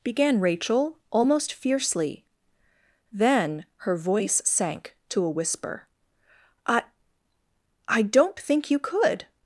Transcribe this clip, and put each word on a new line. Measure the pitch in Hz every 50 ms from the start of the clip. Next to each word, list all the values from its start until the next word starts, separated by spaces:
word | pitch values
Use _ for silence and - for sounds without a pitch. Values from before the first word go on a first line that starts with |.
| _
began | 247 226 277 285 294 262 208
Rachel | 185 180 170 170 - - 226 254 285 320 320 _ _ _
almost | - 214 233 269 294 302 294 - -
fiercely. | - - 262 269 269 262 - - 185 156 143 - - _ _ _ _ _ _ _ _ _ _ _ _ _ _ _ _ _ _
Then | 226 196 220 247 277 247 170 151 156 151 170 _ _
her | _ - 196 180
voice | 165 160 185 190 214 196 190 - - -
sank | - - - 196 160 151 - - - _ _ _ _
to | - 208 175
a | 165
whisper; | 151 160 165 - - - - - - - - _ _ _ _ _ _ _ _ _ _ _ _ _ _ _ _
"I | - 233 - - _ _ _ _ _ _ _ _ _ _ _ _ _ _ _ _ _ _ _ _
I | - 233 233
don't | 214 202 214 262 320 381 - -
think | - - 285 302 294 -
you | 285 285
could." | - - 349 403 453 - - 190 - _ _ _ _